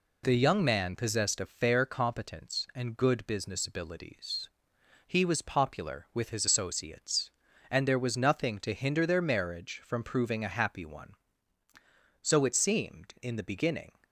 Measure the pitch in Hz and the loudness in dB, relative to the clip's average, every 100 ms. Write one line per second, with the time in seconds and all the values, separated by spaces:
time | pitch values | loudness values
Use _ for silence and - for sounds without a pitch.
0 | _ _ 131 123 139 202 151 107 90 92 | _ _ 2 4 4 4 2 2 0 -2
1 | 117 113 101 - 92 - 120 123 131 - | -2 0 0 -2 -8 0 2 4 2 0
2 | 120 113 - 80 - - - 127 120 113 | -2 -2 -10 -14 -8 -6 -6 -6 -6 2
3 | 127 120 - 104 98 92 - 92 85 82 | 2 2 -2 -4 -4 -6 -6 -6 -8 -10
4 | - - - - - _ _ _ _ - | -14 -16 -8 -8 -8 _ _ _ _ -20
5 | _ 180 180 160 - 147 135 - 78 73 | _ 0 2 0 0 2 2 0 -8 -8
6 | - 120 117 110 101 - 98 - 78 - | -6 -4 -4 -2 2 2 0 -6 -8 -16
7 | - - - _ _ _ - 131 135 131 | -4 -4 -4 _ _ _ -2 0 2 2
8 | 123 113 131 156 131 101 - 110 139 151 | 2 2 2 2 -2 -2 -6 -2 0 2
9 | 165 180 170 110 87 85 - - - 120 | 2 2 2 0 0 -6 -10 -14 -4 -4
10 | - 127 120 110 107 107 110 - 78 76 | 0 0 0 0 -2 0 -2 -2 -12 -14
11 | 87 95 _ _ _ _ _ - _ _ | -18 -20 _ _ _ _ _ -20 _ _
12 | _ _ - 156 131 - - 208 113 78 | _ _ 2 4 4 4 2 2 -2 -12
13 | - - 123 113 - 98 160 151 - _ | -20 -10 -6 -4 -4 0 0 0 -8 _
14 | _ | _